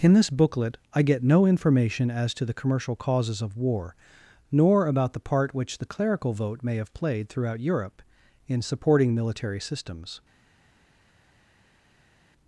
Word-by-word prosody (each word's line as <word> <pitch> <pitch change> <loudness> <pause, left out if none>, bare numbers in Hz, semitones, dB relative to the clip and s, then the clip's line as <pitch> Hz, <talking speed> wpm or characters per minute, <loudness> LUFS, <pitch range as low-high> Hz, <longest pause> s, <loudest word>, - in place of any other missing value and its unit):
In 170 +2 +8
this 210 -6 +6
booklet 130 -5 +1 0.2
I 150 - +5
get 145 -3 +2
no 155 +10 +6
information 130 - +3
as 120 -1 -2
to - - -5
the 115 -2 -5
commercial 130 -2 -2
causes 120 -4 -2
of 110 -3 -7
war, 110 -8 -3 0.6
nor 180 +6 +5
about 135 -3 0
the - - -8
part 140 -1 -1
which 130 -2 -5
the 130 - -8
clerical 200 - -2
vote 110 +3 -6
may 120 -2 -3
have 110 -2 -7
played 115 -11 -4
throughout 115 -4 -4
Europe 145 - -3 0.5
in 125 -4 -2
supporting 140 -2 +3
military 115 -3 -4
systems. 95 - -10
125 Hz, 150 wpm, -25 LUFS, 115-145 Hz, 0.6 s, In